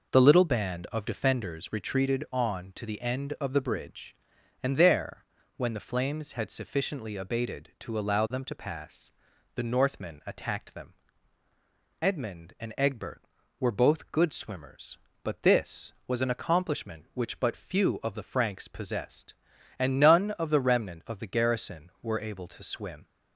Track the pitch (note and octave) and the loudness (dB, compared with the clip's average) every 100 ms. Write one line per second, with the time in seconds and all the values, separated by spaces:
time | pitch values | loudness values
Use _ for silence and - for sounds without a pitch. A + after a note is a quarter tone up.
0 | _ C3+ C3 E3 F3 A#2 G2 F2 F2 A2+ | _ 8 10 8 6 0 -2 -6 -6 -4
1 | G#2+ G2+ C3+ C3 G2+ D#2+ - G#2+ - C3+ | -4 -2 0 0 -4 -8 -6 -6 0 0
2 | C3+ C3+ - B2+ A#2 F#2 F#2 - G#2+ G#2+ | 2 0 -2 -2 -2 -4 -8 -10 -6 -4
3 | A#2+ C3 C#3 C#3+ C#3 C3+ B2+ F#2+ D2+ - | -4 -4 -4 -4 0 0 0 -4 -4 -14
4 | - _ _ _ _ _ C3 C3+ F3 A2+ | -18 _ _ _ _ _ -2 4 6 4
5 | - - _ _ _ - A#2+ A2 - B2 | -2 -12 _ _ _ -4 -2 -2 -4 -2
6 | C3+ D#3 D3+ - G#2+ - G#2+ C#3 - C#3+ | -2 -4 -6 -6 -4 -4 -2 -2 -2 -6
7 | A2 G2+ F#2+ A#2+ A#2+ D2+ - _ - A2 | -6 -8 -2 -2 -2 -6 -12 _ -4 -2
8 | G2+ G2+ A2 C3 - - - D#2+ D#2 - | 2 2 2 -2 -6 -8 -8 -8 -10 -14
9 | - _ _ _ _ - A2+ B2 C#3 - | -16 _ _ _ _ -4 0 2 2 0
10 | F2+ D2+ - - - G#2 - F2 D2+ _ | -12 -10 -12 -8 -6 -6 -8 -14 -14 _
11 | _ _ _ _ _ _ _ _ _ _ | _ _ _ _ _ _ _ _ _ _
12 | F3 F#3 A2 F2 E2+ - A2+ - C#3+ B2 | 0 0 -6 -8 -16 -12 -10 0 0 0
13 | F#2+ - _ _ _ _ B2+ G2 B2+ D#3+ | -8 -10 _ _ _ _ -2 4 4 4
14 | - - E3 - - F2+ C#2 - - - | -2 0 0 0 -6 -8 -12 -12 -12 -12
15 | _ _ - G#2 F3 G3+ - - - _ | _ _ -6 2 4 4 2 -10 -12 _
16 | - B2 B2+ B2 - F3 F3+ D3 G2 D#2+ | -6 -2 0 -2 2 2 2 -4 -6 -14
17 | - - A#2+ - A#2+ - - F#3 F#3 G2+ | -10 -4 -4 0 -2 -2 -4 2 2 2
18 | A2+ G2+ - C3 A2+ F#2+ - - G2+ G#2 | -4 -6 -4 0 0 -2 -12 -8 -4 -4
19 | - - - - _ _ - - C3 C3 | -4 -14 -16 -20 _ _ -20 -2 0 6
20 | D3 E3+ G#3 - D#3+ D3+ B2+ B2 G2+ E2 | 8 8 4 -4 2 2 4 2 0 -10
21 | - G#2+ G2+ A#2+ A#2 A#2 - E2 D#2+ _ | -10 -8 -2 0 2 0 -4 -10 -14 _
22 | A#2 A2 A2 G2+ F2 - G2 - G2 D2+ | -4 -4 -4 -8 -10 -10 -8 -6 -8 -10
23 | - _ _ | -18 _ _